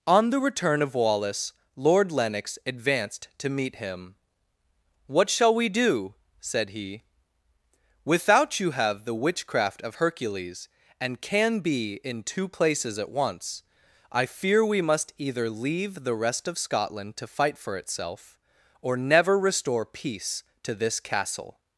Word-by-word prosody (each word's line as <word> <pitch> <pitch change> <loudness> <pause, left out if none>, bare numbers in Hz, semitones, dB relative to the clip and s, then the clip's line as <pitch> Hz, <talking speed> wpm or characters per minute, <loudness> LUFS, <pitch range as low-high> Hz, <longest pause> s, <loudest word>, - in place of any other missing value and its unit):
On 210 +7 +7
the 275 - +3
return 175 - +1
of 140 -2 0
Wallace, 105 -4 +1 0.2
Lord 170 +8 +5
Lennox 110 -7 -2
advanced 125 -3 -1
to 140 - -3
meet 135 -1 -3
him. 95 -3 -9 0.9
"What 180 +9 +3
shall 230 +1 +6
we 230 0 +2
do?" 195 - +1 0.2
said 105 -3 -2
he. 105 0 -10 1.0
"Without 210 - +5
you 180 -4 0
have 105 -6 -1
the 120 - -4
witchcraft 155 +11 -1
of 115 -1 -8
Hercules, 100 - -3 0.3
and 125 -1 -4
can 220 +2 +2
be 125 - -2
in 120 -4 -6
two 190 - -3
places 150 - 0
at - - -5
once, - - -3 0.5
I 125 +1 +3
fear 205 - +3
we 210 -3 +2
must 155 -2 +1
either 125 -5 -3
leave 155 - -4
the 120 -2 0
rest 115 +6 -1
of 175 -1 -4
Scotland 105 0 -3
to 120 - -8
fight 145 +5 0
for - - -7
itself, - - -8 0.4
or 125 0 -1
never 165 +9 +6
restore 190 - +1
peace - - -6 0.2
to - - -5
this 115 0 0
castle!" - - -4
135 Hz, 145 wpm, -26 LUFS, 115-185 Hz, 1.0 s, On